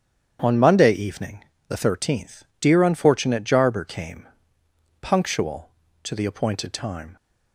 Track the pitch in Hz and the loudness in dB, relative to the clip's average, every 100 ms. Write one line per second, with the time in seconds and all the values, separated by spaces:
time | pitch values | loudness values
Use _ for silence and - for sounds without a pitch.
0 | _ _ _ - 120 120 135 190 131 92 | _ _ _ -2 0 4 4 6 6 4
1 | 101 - 95 104 _ _ _ - 113 90 | -6 -10 -14 -16 _ _ _ -4 -2 -2
2 | - 127 - - _ _ 143 170 180 165 | -4 -6 -8 -20 _ _ 2 4 2 2
3 | 151 127 131 117 104 131 131 107 80 - | 2 2 -2 -4 0 2 2 -2 -8 -12
4 | 82 87 - _ _ _ _ _ _ _ | -12 -14 -20 _ _ _ _ _ _ _
5 | - 190 180 - 80 69 - _ _ _ | 0 0 0 -4 -6 -8 -18 _ _ _
6 | - 107 101 - 113 101 95 - 113 85 | -10 -6 -6 -2 -4 -4 -8 -10 -10 -10
7 | 78 95 _ _ _ | -14 -20 _ _ _